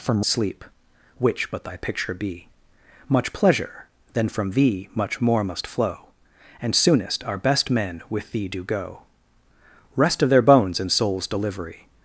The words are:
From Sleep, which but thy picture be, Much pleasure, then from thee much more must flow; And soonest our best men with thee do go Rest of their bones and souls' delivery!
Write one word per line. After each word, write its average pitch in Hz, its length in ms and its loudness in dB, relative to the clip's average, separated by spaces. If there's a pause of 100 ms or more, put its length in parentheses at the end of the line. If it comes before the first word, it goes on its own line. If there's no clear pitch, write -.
From 107 240 0
Sleep, - 440 -2 (520)
which - 320 0
but 92 140 -10
thy 90 140 -12
picture - 360 -6
be, 95 360 -8 (580)
Much 127 240 0
pleasure, - 560 0 (240)
then 113 160 0
from 98 240 -4
thee 104 420 0
much 107 280 -4
more 117 240 2
must 90 200 -8
flow; 98 440 -4 (520)
And 117 140 -2
soonest - 480 2
our 98 140 -6
best 135 320 0
men 95 400 -2
with 104 220 -6
thee 101 180 -4
do 92 160 -8
go 92 380 -6 (920)
Rest 156 260 2
of 139 60 4
their 127 140 6
bones 113 360 6
and 92 140 -4
souls' 95 340 0
delivery! 98 600 -6 (160)